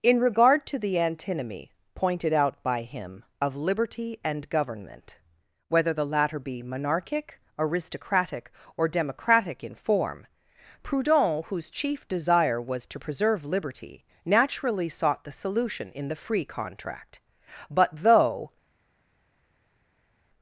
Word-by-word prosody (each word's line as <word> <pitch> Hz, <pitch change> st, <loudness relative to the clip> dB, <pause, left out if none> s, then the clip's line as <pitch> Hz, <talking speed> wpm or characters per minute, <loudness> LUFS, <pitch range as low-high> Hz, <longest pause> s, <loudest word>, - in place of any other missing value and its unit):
In 245 Hz, +1 st, +6 dB
regard 250 Hz, +4 st, +6 dB
to 275 Hz, -, -3 dB
the 200 Hz, -5 st, -1 dB
antinomy, 165 Hz, -, -3 dB, 0.2 s
pointed 175 Hz, -4 st, 0 dB
out 145 Hz, -3 st, +2 dB
by 125 Hz, -2 st, -1 dB
him, 100 Hz, -5 st, -12 dB, 0.2 s
of 140 Hz, -1 st, -1 dB
liberty 225 Hz, +8 st, -2 dB
and 150 Hz, -1 st, -4 dB
government, 120 Hz, -, -5 dB, 0.5 s
whether 165 Hz, 0 st, +3 dB
the 150 Hz, -2 st, -2 dB
latter 150 Hz, 0 st, +1 dB
be 130 Hz, -3 st, -8 dB
monarchic, 155 Hz, -, -3 dB, 0.2 s
aristocratic, 175 Hz, +3 st, -1 dB, 0.3 s
or 165 Hz, -, +2 dB
democratic 170 Hz, -, +2 dB
in -, -, -10 dB
form, -, -, -1 dB, 0.6 s
Proudhon, 270 Hz, -, +2 dB
whose 175 Hz, -5 st, -5 dB
chief 285 Hz, -1 st, -3 dB
desire 175 Hz, -7 st, +3 dB
was 125 Hz, 0 st, -5 dB
to -, -, -10 dB
preserve 200 Hz, +4 st, -1 dB
liberty, 145 Hz, -3 st, -6 dB, 0.2 s
naturally 215 Hz, -2 st, +2 dB
sought 150 Hz, -2 st, 0 dB
the 145 Hz, -, -11 dB
solution 210 Hz, -, -2 dB
in 140 Hz, 0 st, -8 dB
the 155 Hz, +2 st, -5 dB
free 215 Hz, +6 st, -2 dB
contract. -, -, -10 dB, 0.5 s
But 185 Hz, 0 st, +5 dB
though 230 Hz, -, +4 dB
165 Hz, 120 wpm, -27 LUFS, 145-220 Hz, 0.6 s, In